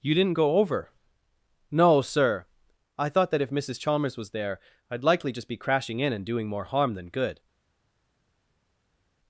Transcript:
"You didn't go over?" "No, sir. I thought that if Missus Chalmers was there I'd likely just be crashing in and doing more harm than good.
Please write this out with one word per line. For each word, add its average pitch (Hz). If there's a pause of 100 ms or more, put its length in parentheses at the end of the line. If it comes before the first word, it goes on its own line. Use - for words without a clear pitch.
"You 147
didn't 185
go 160
over?" 147 (760)
"No, 156
sir. 120 (520)
I 147
thought 180
that 147
if 135
Missus 139
Chalmers 147
was 107
there 101 (280)
I'd 123
likely 170
just 117
be -
crashing 131
in 139
and 98
doing 113
more 104
harm 131
than 90
good. 127 (1900)